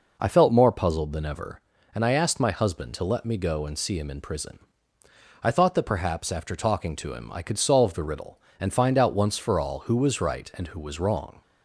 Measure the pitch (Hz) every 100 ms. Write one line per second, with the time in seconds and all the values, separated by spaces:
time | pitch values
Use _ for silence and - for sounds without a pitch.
0 | _ _ 107 175 139 117 123 - 90 80
1 | 76 78 76 71 - - _ _ _ 110
2 | 113 139 170 - 120 - 107 82 64 -
3 | 90 120 113 110 87 78 73 76 - 90
4 | 73 71 - 76 - - _ _ _ _
5 | _ _ - - 113 120 180 180 - 92
6 | 87 85 - 85 - 90 113 104 85 73
7 | 71 60 58 - - 107 - 135 113 87
8 | 76 73 - - _ _ 98 - 127 131
9 | 120 95 104 - - 90 69 67 - 117
10 | 139 123 80 64 - - 85 - 76 76
11 | 95 92 - - _ _